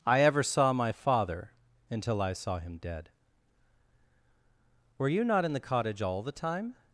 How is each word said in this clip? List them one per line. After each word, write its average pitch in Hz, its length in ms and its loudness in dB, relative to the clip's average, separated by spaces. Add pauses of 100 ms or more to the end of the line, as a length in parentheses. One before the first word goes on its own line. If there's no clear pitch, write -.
"I 127 160 4
ever 143 220 6
saw 135 300 2
my 120 180 0
father 101 600 -2 (380)
until 110 320 -2
I 95 120 0
saw 92 260 -4
him 85 180 -10
dead." 82 320 -10 (1900)
"Were 135 100 0
you 190 160 2
not 208 200 2
in 156 100 -2
the 135 60 -2
cottage 110 420 -2
all 95 200 -2
the 135 100 -8
time?" 185 440 -6 (180)